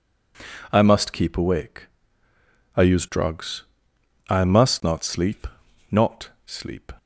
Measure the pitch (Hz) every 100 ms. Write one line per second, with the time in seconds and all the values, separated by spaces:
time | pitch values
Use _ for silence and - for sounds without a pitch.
0 | _ _ _ _ - - - 107 104 101
1 | - - 82 90 87 85 67 - - _
2 | _ _ _ _ _ _ _ - 92 90
3 | - 87 85 80 - - _ _ _ _
4 | _ _ - 95 92 101 127 - 82 80
5 | - - 92 110 - - _ _ _ 98
6 | 113 - - _ - - - - - -